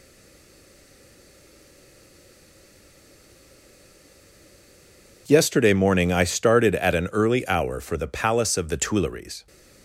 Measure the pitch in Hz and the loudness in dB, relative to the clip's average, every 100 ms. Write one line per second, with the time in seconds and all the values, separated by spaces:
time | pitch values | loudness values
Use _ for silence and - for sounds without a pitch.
0 | _ - - - - - - - - - | _ -20 -20 -20 -20 -20 -20 -20 -20 -20
1 | - - - - - - - - - - | -20 -20 -20 -20 -20 -20 -20 -20 -20 -20
2 | - - - - - - - - - - | -20 -20 -20 -20 -20 -20 -20 -20 -20 -20
3 | - - - - - - - - - - | -20 -20 -20 -20 -20 -20 -20 -20 -20 -20
4 | - - - - - - - - - - | -20 -20 -20 -20 -20 -20 -20 -20 -20 -20
5 | - - - 147 - - 110 98 95 92 | -20 -20 4 4 4 2 2 4 2 2
6 | 87 90 90 - 117 117 113 92 90 85 | 2 0 0 0 2 4 2 0 0 0
7 | 87 107 110 123 - 90 65 64 - 80 | -2 -2 0 0 -2 -2 -2 -6 -8 -8
8 | 80 - 110 113 110 - 80 80 - 104 | -6 -4 -2 0 -2 -4 -4 -6 -2 -2
9 | 73 60 50 - - - - - | -2 -6 -16 -18 -20 -20 -20 -20